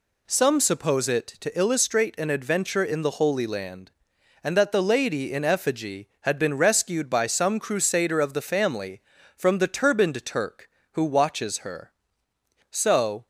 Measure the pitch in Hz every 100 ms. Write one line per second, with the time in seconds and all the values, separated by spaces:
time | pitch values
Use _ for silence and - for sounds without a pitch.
0 | _ _ _ - 262 302 - 165 165 135
1 | 127 120 - - - 170 202 254 - 220
2 | 220 - 156 143 127 170 190 196 185 156
3 | 151 - 151 135 113 104 95 92 92 _
4 | _ _ _ _ 147 180 202 202 190 247
5 | 262 147 135 139 147 185 - 120 110 98
6 | 101 _ 139 143 151 139 175 214 - 165
7 | 139 123 113 - 180 220 - 202 - 175
8 | 170 160 143 139 - 185 208 113 95 95
9 | _ _ - _ 180 190 185 - 277 220
10 | 180 123 - 127 101 - - _ _ -
11 | 160 139 151 - 110 - 101 85 - _
12 | _ _ _ _ _ _ _ - 220 156
13 | 110 104